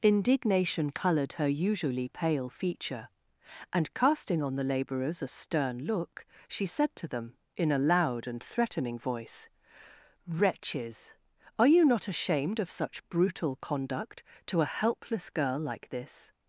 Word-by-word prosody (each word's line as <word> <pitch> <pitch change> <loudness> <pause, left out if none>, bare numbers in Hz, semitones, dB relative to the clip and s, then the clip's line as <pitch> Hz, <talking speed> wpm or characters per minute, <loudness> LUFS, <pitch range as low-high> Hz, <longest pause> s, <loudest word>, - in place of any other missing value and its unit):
Indignation 205 - +4
coloured 150 -3 +1
her 150 -3 0
usually 140 -5 0
pale 150 -6 -1
feature, 180 +6 -4 0.6
and 165 -4 0
casting 255 - +3
on 135 -2 -2
the 135 - -1
labourers 135 +3 -1
a 135 - -3
stern 130 -2 -1
look 175 -3 -3 0.2
she 200 - -2
said 295 - 0
to 165 - -5
them, 120 -2 -7 0.2
in 165 -3 +2
a 145 - +3
loud 145 -5 +3
and 120 -1 -6
threatening 130 - -1
voice: 120 -1 -5 0.8
"Wretches! 160 - -1 0.4
Are 230 +4 +7
you 335 +3 +9
not 245 -8 +4
ashamed 175 +2 +1
of 185 - -2
such - - -5
brutal 170 -6 +1
conduct 140 - -5 0.2
to 170 -4 +3
a - - +3
helpless 225 0 -1
girl 140 -3 0
like 150 - -6
this?" 125 -1 -8
160 Hz, 140 wpm, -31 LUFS, 135-195 Hz, 0.8 s, you